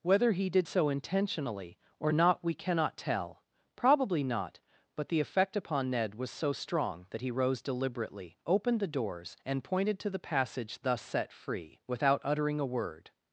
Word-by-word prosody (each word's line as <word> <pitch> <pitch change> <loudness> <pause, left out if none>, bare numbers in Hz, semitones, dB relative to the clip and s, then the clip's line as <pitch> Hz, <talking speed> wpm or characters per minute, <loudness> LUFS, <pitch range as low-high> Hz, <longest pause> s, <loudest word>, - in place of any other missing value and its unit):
Whether 200 +7 +6
he 190 -1 0
did 185 -2 +4
so 165 -3 +2
intentionally 140 - -2 0.2
or 155 0 +1
not 170 +3 +5
we 170 -1 0
cannot 170 -4 0
tell, - - -3 0.3
probably 255 - +5
not, 115 -10 -3 0.3
but 150 - -4
the 160 -3 +2
effect 190 +6 +2
upon 140 -9 -1
Ned 110 -4 -1
was 125 +3 -5
so 145 -3 -1
strong 130 - -2
that 115 - -6
he 130 0 -2
rose 130 0 +1
deliberately, 120 - -4
opened 210 +6 +3
the 200 - +1
doors, 95 - -4
and 135 0 -2
pointed 190 +2 0
to 205 - -2
the 190 - -3
passage 130 -8 -2
thus 125 -4 +1
set - - -3
free, 80 -2 -7
without 135 +3 +3
uttering 150 +1 +1
a - - +1
word. 120 -11 -4
145 Hz, 175 wpm, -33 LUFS, 125-180 Hz, 0.3 s, Whether